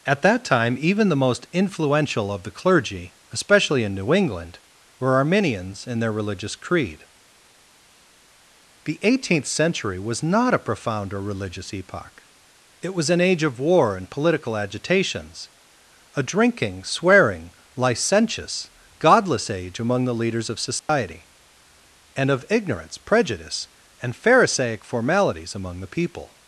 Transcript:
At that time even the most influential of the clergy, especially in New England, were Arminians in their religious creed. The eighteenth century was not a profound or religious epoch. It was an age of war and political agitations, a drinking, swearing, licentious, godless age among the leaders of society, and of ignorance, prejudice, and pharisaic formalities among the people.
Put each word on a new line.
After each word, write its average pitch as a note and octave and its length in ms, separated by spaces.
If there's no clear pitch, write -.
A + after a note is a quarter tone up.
At C#3 200
that A3+ 200
time A#2+ 360
even G3 300
the D#3 60
most C3 380
influential D3+ 760
of G2 120
the G2+ 80
clergy, A2 640
especially D#3+ 520
in G2+ 100
New G2 200
England, G2 460
were C3 160
Arminians C3+ 680
in A#2+ 140
their A2+ 120
religious G#2 440
creed. A2 500
The D3+ 180
eighteenth G3 420
century A2+ 540
was A2+ 240
not G#3+ 320
a - 100
profound G#2 480
or G2 80
religious G2 500
epoch. - 520
It F#3 140
was D#3+ 160
an F3 100
age F3+ 220
of C3 160
war C#3 360
and F#2 140
political D3+ 480
agitations, G#2 920
a C#3+ 80
drinking, C3+ 640
swearing, B2 680
licentious, - 960
godless E3+ 520
age F#2 300
among B2 240
the B2 100
leaders A2+ 340
of A2+ 120
society, C3 680
and C3+ 160
of B2+ 180
ignorance, D3+ 480
prejudice, A#2+ 680
and B2 140
pharisaic D3+ 680
formalities B2 720
among F#2 240
the F#2+ 120
people. - 440